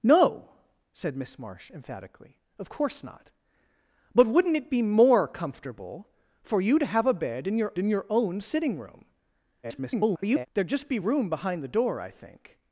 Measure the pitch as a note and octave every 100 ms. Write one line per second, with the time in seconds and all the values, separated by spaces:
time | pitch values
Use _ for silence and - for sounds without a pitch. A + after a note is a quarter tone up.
0 | A3 E4+ C4+ - - _ _ _ _ -
1 | E3 C3 B2+ - A2+ F#2 - E3 C3 G#2+
2 | F#2+ _ - _ _ - G3 - D4 -
3 | - - _ _ _ _ _ _ _ _
4 | _ - A3+ C#4 F4+ D#4 B3 B3 A3 G#3
5 | B3+ A#3 D3 - D#3+ - C3+ A2 F#2 C3
6 | - _ _ _ - G#3 G3 D4+ A#3+ A3
7 | A#3 F#3 C#3+ A#2+ D#3+ A3+ G#3+ - G3+ G3+
8 | - A3 G#3 F#3 - D#4 D4+ E3 G2+ -
9 | - _ _ _ _ _ - - C3 A3
10 | G#3+ F3+ G3+ B3+ B2 - F3 C4+ - B3
11 | F3+ D4 G3 D3+ F#3 F3 C3+ G#3 A#3+ B2
12 | F#2 - F2+ F2 - _ _